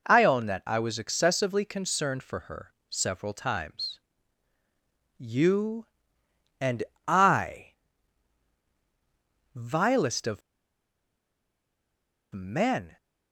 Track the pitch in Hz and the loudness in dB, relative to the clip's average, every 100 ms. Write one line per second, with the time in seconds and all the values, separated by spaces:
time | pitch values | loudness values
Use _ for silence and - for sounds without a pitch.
0 | - 226 202 127 110 92 - 113 117 110 | 6 6 6 4 0 -4 -2 -2 -2 -6
1 | 104 - 170 175 202 202 202 202 190 - | -6 2 2 2 0 -2 -4 -8 -6 -4
2 | 147 131 - 92 - 80 - _ _ - | -4 -4 -8 -12 -10 -14 -14 _ _ -4
3 | 101 92 104 - 131 104 78 - 101 - | -4 -4 -6 -6 -4 -4 -6 -8 -8 -8
4 | _ _ _ _ _ _ _ _ _ _ | _ _ _ _ _ _ _ _ _ _
5 | _ _ 120 120 170 202 214 226 - _ | _ _ -6 2 4 4 -2 -8 -12 _
6 | _ _ _ _ _ _ 131 120 - _ | _ _ _ _ _ _ -4 -2 -6 _
7 | - 175 196 131 85 - - _ _ _ | 0 4 6 4 -2 -10 -20 _ _ _
8 | _ _ _ _ _ _ _ _ _ _ | _ _ _ _ _ _ _ _ _ _
9 | _ _ _ _ _ 127 117 156 208 262 | _ _ _ _ _ -16 -4 0 2 2
10 | 139 - 117 104 _ _ _ _ _ _ | 2 -2 -4 -6 _ _ _ _ _ _
11 | _ _ _ _ _ _ _ _ _ _ | _ _ _ _ _ _ _ _ _ _
12 | _ _ _ 101 92 120 240 196 85 - | _ _ _ -12 -6 -2 0 -2 -6 -20
13 | _ _ _ | _ _ _